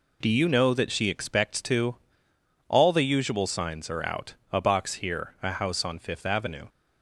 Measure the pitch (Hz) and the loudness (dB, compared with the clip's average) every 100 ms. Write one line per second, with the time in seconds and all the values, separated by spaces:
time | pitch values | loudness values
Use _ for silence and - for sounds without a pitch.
0 | _ _ 113 117 170 127 127 123 113 - | _ _ 0 2 4 4 4 2 0 0
1 | 104 85 - 104 107 - - 123 120 - | -2 -2 0 0 0 -4 -2 0 0 -6
2 | _ _ _ _ _ _ _ 127 170 165 | _ _ _ _ _ _ _ 6 6 4
3 | 135 139 131 104 95 - 85 80 - 82 | 2 0 0 -2 -2 -2 -4 -6 -6 -6
4 | 80 85 - - _ 98 101 95 - - | -4 -6 -10 -20 _ 0 2 0 -2 -8
5 | 90 82 78 _ 95 90 98 90 90 82 | -6 -6 -8 _ -6 -4 -4 -4 -6 -8
6 | - 82 95 107 110 76 - _ _ _ | -8 -6 -2 -2 -4 -10 -16 _ _ _